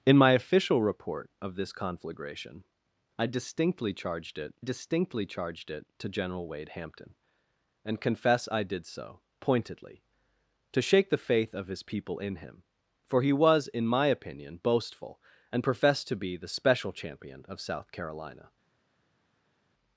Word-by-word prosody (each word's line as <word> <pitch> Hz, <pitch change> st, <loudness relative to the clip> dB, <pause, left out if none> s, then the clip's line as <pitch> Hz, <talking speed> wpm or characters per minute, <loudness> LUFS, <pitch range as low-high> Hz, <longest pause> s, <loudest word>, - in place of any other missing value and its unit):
In 135 Hz, +1 st, +9 dB
my 135 Hz, -1 st, +10 dB
official 130 Hz, +5 st, +5 dB
report 105 Hz, -3 st, -3 dB
of 95 Hz, -2 st, -8 dB
this 95 Hz, 0 st, -5 dB
conflagration, 85 Hz, -6 st, -9 dB, 0.5 s
I 115 Hz, -, +2 dB
distinctly 125 Hz, -, -1 dB
charged 85 Hz, -1 st, -7 dB
it 75 Hz, -1 st, -8 dB
distinctly 130 Hz, -, -2 dB
charged 85 Hz, -1 st, -8 dB
it 75 Hz, -1 st, -9 dB
to -, -, -6 dB
General 90 Hz, -3 st, -5 dB
Wade 75 Hz, -1 st, -10 dB
Hampton, -, -, -13 dB, 0.7 s
and 110 Hz, 0 st, -4 dB
confess 120 Hz, 0 st, +2 dB
I 110 Hz, -2 st, 0 dB
did 95 Hz, -3 st, -6 dB
so -, -, -13 dB, 0.2 s
pointedly, -, -, -2 dB, 0.7 s
to 130 Hz, -, +2 dB
shake 195 Hz, +5 st, +6 dB
the 150 Hz, -, +3 dB
faith 110 Hz, -5 st, +1 dB
of 95 Hz, -1 st, -7 dB
his 95 Hz, -1 st, -7 dB
people 105 Hz, -2 st, -6 dB
in 100 Hz, -1 st, -5 dB
him, 75 Hz, -, -18 dB, 0.4 s
for 125 Hz, -1 st, +3 dB
he 140 Hz, 0 st, +4 dB
was 155 Hz, 0 st, +6 dB
in 115 Hz, -1 st, -2 dB
my 130 Hz, +5 st, +4 dB
opinion 70 Hz, -, -4 dB
boastful, 120 Hz, -1 st, -1 dB, 0.3 s
and 120 Hz, 0 st, 0 dB
professed 140 Hz, +1 st, +3 dB
to -, -, -2 dB
be 95 Hz, -2 st, -5 dB
the -, -, -13 dB
special -, -, +2 dB
champion 65 Hz, -1 st, -12 dB
of -, -, -10 dB
South -, -, -7 dB
Carolina. 80 Hz, -5 st, -11 dB
110 Hz, 150 wpm, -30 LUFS, 90-130 Hz, 0.7 s, my